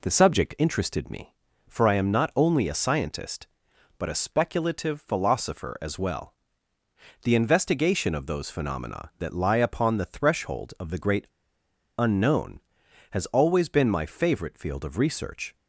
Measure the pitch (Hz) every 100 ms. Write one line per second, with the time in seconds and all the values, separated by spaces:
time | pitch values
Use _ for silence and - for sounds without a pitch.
0 | 95 - 190 98 - - 156 - 90 78
1 | 62 - - _ _ _ _ - 110 101
2 | 98 107 156 - 160 160 85 76 - 147
3 | 85 - - - - _ _ _ _ _
4 | 92 - - - 160 180 165 160 160 147
5 | - 98 98 131 - - 64 - 78 78
6 | 95 67 - _ _ _ _ _ _ _
7 | - _ 120 117 113 170 - 143 165 196
8 | 98 76 69 73 - - 71 65 58 50
9 | - _ 87 90 92 113 120 - 113 110
10 | 104 - 147 160 - 64 - - 82 85
11 | 101 101 - _ _ _ _ _ _ -
12 | 117 98 117 139 - 50 _ _ _ -
13 | _ 98 - 123 160 180 170 147 127 90
14 | 78 - 170 131 78 _ 78 71 76 76
15 | 151 - - - - _